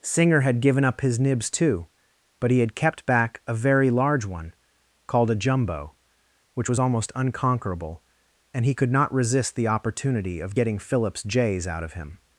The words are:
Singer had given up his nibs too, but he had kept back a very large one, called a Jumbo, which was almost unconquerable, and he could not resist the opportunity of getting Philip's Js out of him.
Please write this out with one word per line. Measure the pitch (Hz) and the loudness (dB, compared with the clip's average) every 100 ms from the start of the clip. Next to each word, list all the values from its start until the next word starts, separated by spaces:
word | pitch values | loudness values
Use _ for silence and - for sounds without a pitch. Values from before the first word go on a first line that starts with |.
Singer | - - 170 156 | -2 2 4 4
had | 135 120 | 4 4
given | 139 135 | 2 4
up | 135 - | 2 0
his | 135 117 | -2 2
nibs | 135 127 - | 0 0 -2
too, | - 165 92 82 _ _ _ _ _ | 0 0 0 -6 _ _ _ _ _
but | 123 | 2
he | 123 | 2
had | 117 | 2
kept | - 160 - | 0 -2 -2
back | - 123 113 - - | 0 2 2 -4 -6
a | |
very | 113 131 135 135 | -2 2 4 4
large | 120 135 147 | 2 2 0
one, | 104 87 82 _ _ _ _ _ - | -4 -8 -12 _ _ _ _ _ -2
called | 123 117 | 0 2
a | |
Jumbo, | 107 131 131 104 78 73 _ _ _ _ _ _ | 2 0 0 0 -4 -10 _ _ _ _ _ _
which | - 120 | -6 -2
was | 123 | 0
almost | 127 117 104 | 2 0 -2
unconquerable, | 127 131 - 127 123 101 87 80 82 _ _ _ _ _ | -4 -4 0 -2 0 -4 -8 -8 -12 _ _ _ _ _
and | 135 | -2
he | 120 | -2
could | 135 127 | 0 2
not | 135 143 | 2 2
resist | 131 117 131 - | 0 2 0 0
the | - 113 | -2 -2
opportunity | 110 113 - 139 120 92 85 | 0 -2 -4 -4 -2 -4 -6
of | 90 | -4
getting | 104 113 104 | -2 -2 -4
Philip's | - 131 107 - | -2 0 0 -4
Js | 104 120 117 92 87 | -2 0 0 -2 -4
out | 82 | -6
of | 82 | -8
him. | 87 76 87 _ | -10 -12 -16 _